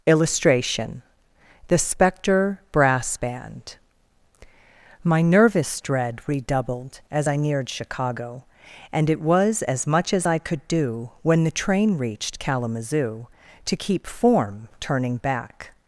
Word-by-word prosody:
Illustration: 160 -6 +3 0.6
THE 175 - +4
SPECTRE 190 +3 +2
BRASS 130 -5 +3
BAND 125 - -9 1.3
My 160 -2 +3
nervous 185 - +5
dread 125 -4 -3
redoubled 130 -2 -4
as 150 +1 0
I 145 -1 +1
neared 145 -4 -1
Chicago, 120 +1 -7 0.5
and 155 0 +1
it 160 0 +1
was 190 +7 +3
as 130 +3 -2
much 160 +6 +1
as 185 -3 +1
I 165 -1 +2
could 165 -3 -6
do, 125 -8 -2
when 165 0 +4
the 160 - 0
train 200 0 +1
reached 120 -5 -5
Kalamazoo, 120 -1 -3 0.4
to 195 - 0
keep 190 -4 -3
form 115 - +1
turning 125 -4 -2
back. 135 -3 -6
145 Hz, 120 wpm, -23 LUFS, 125-170 Hz, 1.3 s, nervous